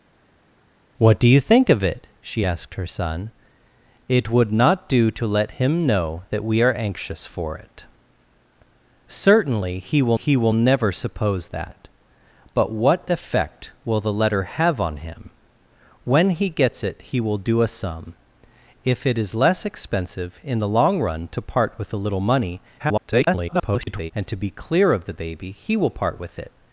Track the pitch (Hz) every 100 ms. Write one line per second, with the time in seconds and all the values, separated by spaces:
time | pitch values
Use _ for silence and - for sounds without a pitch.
0 | _ _ _ _ _ _ _ _ _ _
1 | 113 107 120 139 - 240 254 110 92 -
2 | - _ - 113 95 87 - - 90 -
3 | 85 82 107 _ _ _ _ _ _ _
4 | - 127 117 120 110 110 131 185 - 127
5 | 113 - 110 104 107 - 127 170 156 101
6 | 82 82 - 104 107 110 123 113 107 92
7 | - 80 - - 80 76 - - - _
8 | _ _ _ _ _ _ _ _ _ _
9 | _ - 196 220 147 110 92 92 - 151
10 | 120 113 - 135 113 113 120 131 107 -
11 | - - 107 95 - 82 82 - - _
12 | _ _ _ _ _ - 107 107 120 180
13 | - 170 - 110 76 _ - _ 120 107
14 | 107 104 110 104 92 - 170 131 87 76
15 | 80 - - _ _ _ _ _ _ _
16 | - 139 190 165 196 156 127 - 101 -
17 | - 127 110 104 98 113 113 - 92 82
18 | - - _ _ - _ _ _ 131 123
19 | 139 117 104 110 143 180 - - - 101
20 | 92 - 90 - 143 117 104 110 151 196
21 | 101 80 82 - - 131 107 - 104 104
22 | 101 98 101 135 92 90 _ _ 147 208
23 | - 117 - 131 87 175 - 101 - 101
24 | 82 - 98 98 101 - - 170 196 104
25 | - 80 82 82 92 101 - 220 143 -
26 | 92 - 90 - - _ _